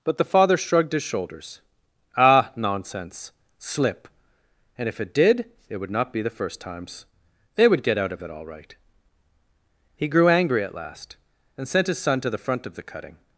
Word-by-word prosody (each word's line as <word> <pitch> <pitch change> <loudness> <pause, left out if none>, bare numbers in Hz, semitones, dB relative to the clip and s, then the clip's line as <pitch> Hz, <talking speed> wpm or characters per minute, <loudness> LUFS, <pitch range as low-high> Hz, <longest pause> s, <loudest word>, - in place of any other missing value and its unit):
But 160 - -2
the 170 - +1
father 190 -1 +5
shrugged 165 -3 +1
his 155 -2 -1
shoulders. 145 -11 -8 0.6
Ah! 130 0 +7
nonsense! 100 -4 -7 0.3
Slip! - - -3 0.7
And - - -4
if - - -11
it - - -8
did, 230 - +4 0.2
it - - -8
would 95 0 -9
not 125 +4 -2
be 110 -3 -4
the 115 - -3
first 115 - -8
times; 90 -1 -13 0.5
they 230 +2 +7
would 225 - +2
get 110 - 0
out 95 -2 -2
of 90 0 -11
it 85 - -11
all 80 0 -14
right. 80 -2 -17 1.2
He 150 - -4
grew 165 +3 +5
angry 170 - +3
at 95 - -9
last, - - -14 0.4
and 135 0 -9
sent 185 +7 +1
his 180 - -3
son 135 -3 -1
to 125 - -4
the 105 - -4
front 130 +1 -5
of - - -12
the - - -13
cutting. - - -15
125 Hz, 195 wpm, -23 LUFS, 100-165 Hz, 1.2 s, Ah